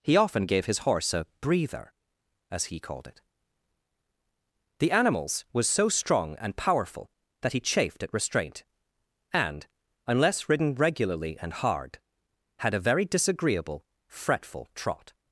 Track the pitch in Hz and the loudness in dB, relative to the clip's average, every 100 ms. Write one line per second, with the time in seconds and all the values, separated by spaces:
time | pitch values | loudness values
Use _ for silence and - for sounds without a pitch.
0 | - 170 214 107 95 95 95 101 - 90 | 4 4 4 0 2 2 2 0 2 0
1 | - 87 78 _ 139 180 156 - - _ | 0 -2 -4 _ 0 0 0 -6 -14 _
2 | _ _ _ _ _ 87 - 82 - 67 | _ _ _ _ _ -6 -4 -6 -8 -10
3 | 62 - _ _ _ _ _ _ _ _ | -12 -20 _ _ _ _ _ _ _ _
4 | _ _ _ _ _ _ _ _ 165 208 | _ _ _ _ _ _ _ _ 2 4
5 | 247 101 73 - - 120 113 - 214 - | 4 2 -2 -6 -2 0 2 2 2 0
6 | - 135 80 76 107 - - 160 92 - | 2 0 0 -6 -8 -2 0 0 0 -8
7 | - _ _ _ 123 127 - - 95 - | -16 _ _ _ -4 -2 0 0 0 -2
8 | - 107 - 120 78 - _ _ _ _ | -6 -4 0 -2 -2 -12 _ _ _ _
9 | _ _ _ 180 92 73 - _ _ _ | _ _ _ -2 -2 -6 -14 _ _ _
10 | - 120 165 196 - 151 151 131 156 156 | 0 4 4 2 0 2 2 2 0 2
11 | 101 82 80 78 82 - 120 76 65 - | -2 0 -4 -6 -8 -2 -2 -2 -6 -18
12 | _ _ _ _ _ _ 113 101 101 147 | _ _ _ _ _ _ -2 0 2 2
13 | 196 180 - 180 160 92 76 73 _ _ | 2 0 0 0 0 0 -4 -12 _ _
14 | _ - - 135 - 69 60 - - 82 | _ -6 -2 -2 -4 -14 -12 -6 -6 -6
15 | - _ _ | -12 _ _